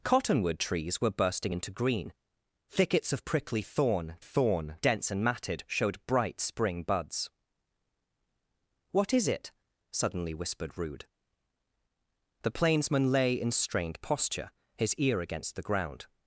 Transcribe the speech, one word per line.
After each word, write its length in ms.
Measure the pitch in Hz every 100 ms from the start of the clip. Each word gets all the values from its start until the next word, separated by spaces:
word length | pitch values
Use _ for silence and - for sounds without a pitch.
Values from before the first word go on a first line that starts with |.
Cottonwood 540 | - 262 - 151 87 80
trees 420 | - 90 80 -
were 120 | 117
bursting 420 | 101 92 - 101
into 220 | 90 -
green; 400 | 95 127 110 - - _ _ _ _ _
thickets 420 | - 185 175 -
of 120 | 139
prickly 380 | - 147 - 110
thorn 540 | - - 135 95 82 87
thorn, 560 | - - 120 87 78 78
dense 280 | 131 110 -
and 120 | 98
matted, 400 | 117 120 - 85 -
showed 360 | - 107 92 -
bright 340 | 127 104 -
spring 420 | - - 110 87
buds. 480 | 82 95 78 - - _ _ _ _ _ _ _ _ _ _ _ _ _ _ _ _
"What 240 | 190 196
is 140 | 254 180
it?" 240 | 98 - _ _ _ _
suddenly 420 | - 110 92 85
whispered 420 | 80 87 - 80 -
Rude. 300 | 80 69 - _ _ _ _ _ _ _ _ _ _ _ _ _
The 80 | 113
plainsman 600 | - 165 156 - 139 131
lay 220 | 135 127
in 180 | 123 117
strained 500 | - - 101 85 80
posture, 480 | - 147 - - - _ _ -
his 180 | 110 -
ear 240 | 139 107
against 340 | 85 80 -
the 140 | - 85
ground. 400 | 98 82 65 - _